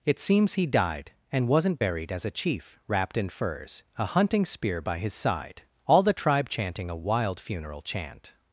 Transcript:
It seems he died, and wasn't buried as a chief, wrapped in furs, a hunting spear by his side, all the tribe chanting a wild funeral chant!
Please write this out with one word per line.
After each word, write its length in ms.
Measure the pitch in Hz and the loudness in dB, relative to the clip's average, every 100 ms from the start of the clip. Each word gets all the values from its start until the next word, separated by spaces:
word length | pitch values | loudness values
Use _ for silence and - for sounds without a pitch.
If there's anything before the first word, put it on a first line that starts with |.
It 140 | - - | 0 0
seems 340 | - 202 208 | 4 4 4
he 120 | - | 2
died, 460 | 165 123 90 76 - _ _ | 2 2 2 -2 -10 _ _
and 160 | 135 120 | 0 4
wasn't 320 | 151 180 165 | 4 4 2
buried 340 | 98 82 80 | 0 0 -4
as 140 | 90 | -4
a 60 | 110 | -4
chief, 480 | - 180 104 - - - | -4 -2 -4 -6 -20 -2
wrapped 300 | 101 95 117 | 0 0 -2
in 120 | 95 | -4
furs, 540 | - 101 71 73 - _ - | -2 -4 -4 -10 -14 _ -6
a 80 | |
hunting 400 | 107 175 202 214 | 0 2 2 2
spear 360 | 185 - 107 85 | 0 -2 -2 -2
by 160 | 85 85 | -4 -2
his 140 | 104 | -2
side, 500 | - 123 85 67 - _ _ - | -2 -2 -2 -6 -16 _ _ 4
all 160 | 160 | 4
the 100 | 196 | 4
tribe 360 | 196 156 143 127 | 0 0 0 0
chanting 400 | - 95 87 87 | -4 -4 -4 -6
a 60 | |
wild 440 | 85 87 117 107 92 | -4 0 0 0 -4
funeral 420 | - 92 76 73 | -6 -6 -6 -10
chant! 520 | - 101 76 57 - _ _ | -8 -8 -8 -14 -20 _ _